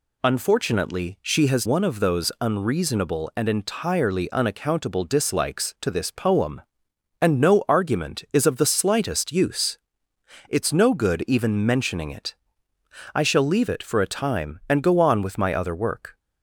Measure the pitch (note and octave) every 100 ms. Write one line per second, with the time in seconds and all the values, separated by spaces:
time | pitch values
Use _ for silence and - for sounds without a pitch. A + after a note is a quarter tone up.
0 | _ _ B2+ B2+ - A3+ - A2 E2+ F2+
1 | F2 F#2+ - - C#3+ C3 G#2+ D#3 G3 G#2
2 | G2+ F2 E2 - A#2 G#2 G2 D3+ F3+ A2+
3 | E2+ E2 D#2 - A2 G#2+ - - E3 F#3
4 | A#2 F#2 F2 - A2+ - C#3+ D#3+ A2+ F#2
5 | F2 C#3+ - F2+ C#2+ - - - - E2+
6 | - - F#3 F3+ D#2 C#2 _ _ _ _
7 | _ _ E3+ C3+ D#3 G3+ - D#3 E3+ G2+
8 | D2 D#2 - D3 D3+ B2+ D3+ - F#3 A3+
9 | G3 D#2+ - E3 B2+ - - - _ _
10 | _ _ _ - - D3 - D3+ A#3 F#3
11 | G2+ E2 - B2 A2+ G#2 G#2+ B2+ - F2+
12 | D2+ C#2 - _ _ _ _ _ _ -
13 | - C3 D3+ D3+ C#3 G3+ A#3 E2+ - A2+
14 | F#2+ - C#3+ G#2+ D2+ D#2 - C#3+ D#3 F3+
15 | E3 A2 F#2+ G2+ F#2+ D2 F2+ E2+ G#2+ -
16 | - _ _ _